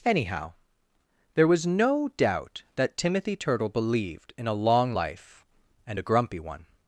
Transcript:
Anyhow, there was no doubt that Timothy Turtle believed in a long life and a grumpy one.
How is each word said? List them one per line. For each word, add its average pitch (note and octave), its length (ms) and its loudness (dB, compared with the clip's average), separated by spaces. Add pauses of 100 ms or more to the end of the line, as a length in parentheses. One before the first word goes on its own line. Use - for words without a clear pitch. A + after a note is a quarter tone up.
Anyhow, F#2+ 500 -2 (800)
there D#3+ 100 6
was E3+ 220 4
no C4 500 2
doubt F#2 460 -2 (120)
that C3 220 -2
Timothy F#3+ 380 -2
Turtle A2+ 340 -2
believed A2+ 640 -4
in A#2 120 -6
a G#2+ 120 -2
long A#2+ 360 2
life - 520 -6 (420)
and G#2 120 -6
a G2 60 -4
grumpy A2+ 380 0
one. D#2 260 -14 (220)